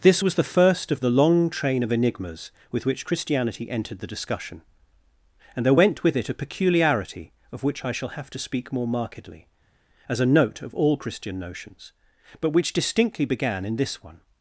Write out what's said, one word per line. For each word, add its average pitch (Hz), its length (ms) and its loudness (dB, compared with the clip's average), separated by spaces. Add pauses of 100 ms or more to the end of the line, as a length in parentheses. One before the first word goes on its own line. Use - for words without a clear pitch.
This 185 220 6
was 190 140 0
the 165 100 2
first 180 480 2
of 120 80 -2
the 123 100 2
long 165 380 6
train 131 340 -2
of 113 80 -2
enigmas 113 600 -2 (180)
with 117 140 -2
which 131 200 -2
Christianity 127 640 -2
entered 107 300 -6
the 95 80 -10
discussion. 101 540 -8 (960)
And 120 80 -4
there 135 160 6
went 180 260 4
with 139 140 2
it 113 100 -4
a 131 60 -4
peculiarity 143 960 -2 (180)
of - 140 -10
which 139 180 -2
I 127 100 -4
shall 123 180 -8
have - 200 -12
to - 80 -12
speak - 360 -6
more 123 140 -2
markedly, 104 580 -6 (600)
as 117 120 -2
a 127 60 4
note 135 360 4
of 135 140 -12
all 151 200 2
Christian 98 440 -10
notions, - 520 -14 (480)
but 156 120 0
which 170 220 2
distinctly 202 520 0
began 113 400 -2
in 113 120 -4
this - 260 -4
one. 82 180 -20 (180)